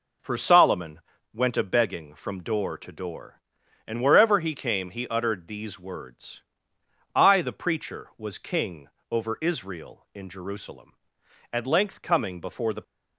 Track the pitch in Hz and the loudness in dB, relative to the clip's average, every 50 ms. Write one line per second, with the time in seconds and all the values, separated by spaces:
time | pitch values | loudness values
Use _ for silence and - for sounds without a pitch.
0 | _ _ _ _ _ - 123 113 - - 175 180 165 131 107 90 85 78 78 82 | _ _ _ _ _ -4 -4 -4 4 8 8 8 10 8 4 0 -2 -8 -10 -16
1 | _ _ _ _ _ _ _ 110 127 127 117 120 107 92 123 120 117 98 95 85 | _ _ _ _ _ _ _ 0 0 2 2 0 -2 2 2 2 2 2 -2 -10
2 | 80 73 - - - 107 98 92 82 117 110 104 101 87 80 78 - - 85 78 | -10 -12 -18 -10 -8 -6 -6 -6 -4 -2 -2 -2 -2 -4 -6 -8 -12 -16 -10 -8
3 | 92 87 82 71 58 57 - _ _ _ _ _ _ _ _ _ _ - 113 117 | -8 -8 -8 -10 -12 -16 -20 _ _ _ _ _ _ _ _ _ _ -8 -4 2
4 | 123 139 156 185 226 202 214 185 156 160 147 - - 127 107 95 92 90 92 117 | 4 6 8 8 8 6 4 2 2 -2 -6 -4 -2 -2 0 0 -2 -4 -6 -8
5 | 123 - 117 117 117 113 110 92 85 87 107 104 107 107 95 - 90 95 90 80 | -6 -2 -2 0 0 0 -2 -4 -6 -12 -10 -8 -8 -8 -10 -10 -10 -10 -8 -8
6 | 69 64 62 _ - - - - _ _ _ _ _ _ _ _ _ _ _ _ | -10 -12 -16 _ -18 -18 -18 -18 _ _ _ _ _ _ _ _ _ _ _ _
7 | _ _ _ 131 156 196 196 190 147 127 113 - - 180 165 - - - 95 73 | _ _ _ 6 6 6 6 4 2 -2 -6 -4 -2 -2 -2 -2 -4 -10 -10 -10
8 | 62 - _ - 107 104 - - - - 180 165 123 98 85 76 71 - _ _ | -12 -16 _ -8 -8 -8 -8 -8 -8 -4 -2 -2 -2 -2 -6 -12 -16 -20 _ _
9 | _ _ 117 117 101 110 110 - 156 170 170 117 95 98 92 82 76 64 53 _ | _ _ -2 -2 -2 -2 -4 -2 -2 -4 -4 -4 -8 -10 -10 -10 -10 -14 -16 _
10 | _ _ _ 101 95 92 95 95 90 98 101 101 - - 73 64 - - _ _ | _ _ _ -12 -12 -12 -10 -8 -8 -8 -8 -8 -10 -14 -14 -16 -18 -20 _ _
11 | _ _ _ _ _ _ _ _ _ _ - 123 117 131 147 180 214 196 - - | _ _ _ _ _ _ _ _ _ _ -6 -6 -2 2 2 2 2 0 -6 -16
12 | - - 175 147 113 95 90 87 82 90 - - 120 113 104 95 - _ _ _ | 0 0 2 2 2 -2 -6 -6 -8 -8 -4 -2 -2 -2 -2 -4 -10 _ _ _
13 | _ _ _ | _ _ _